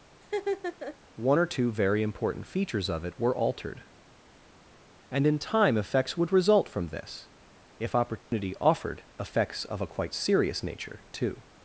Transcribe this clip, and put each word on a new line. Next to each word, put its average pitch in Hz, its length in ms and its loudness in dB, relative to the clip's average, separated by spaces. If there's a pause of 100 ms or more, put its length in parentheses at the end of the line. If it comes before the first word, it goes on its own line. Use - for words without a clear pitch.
(1160)
One 135 240 4
or 170 80 4
two 123 280 0
very 104 300 2
important 107 440 -2
features 110 420 -2
of 82 140 -2
it 87 160 -8
were 123 160 2
altered, - 480 -4 (1300)
and 139 180 2
in 151 120 4
time 185 380 4
effects 131 400 0
would 170 140 0
result 190 380 4
from 87 180 -4
this, - 420 -12 (500)
if 113 160 -4
opportunity 110 680 -2
offered 143 420 2 (160)
effects - 460 -2
of 98 160 -6
a 95 60 -2
quite - 260 -4
serious 143 500 0
nature, - 480 -8
too. 123 320 -2 (220)